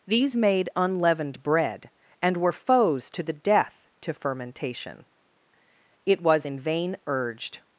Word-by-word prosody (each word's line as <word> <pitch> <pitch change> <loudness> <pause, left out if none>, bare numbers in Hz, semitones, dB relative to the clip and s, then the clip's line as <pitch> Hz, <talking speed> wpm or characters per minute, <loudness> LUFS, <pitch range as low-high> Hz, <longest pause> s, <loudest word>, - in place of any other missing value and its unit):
These 240 +5 +3
made 200 -5 +3
unleavened 170 -7 +1
bread, 160 +3 0 0.3
and 180 0 +2
were 175 0 +2
foes 215 - +2
to 175 - -4
the 160 0 -4
death 200 +8 +1
to 165 - -4
fermentation. 130 -2 -7 1.0
It 195 -2 +3
was 155 -3 +4
in 140 -1 -6
vain 165 +6 -2
urged 125 -5 -4
165 Hz, 130 wpm, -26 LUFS, 145-185 Hz, 1.0 s, was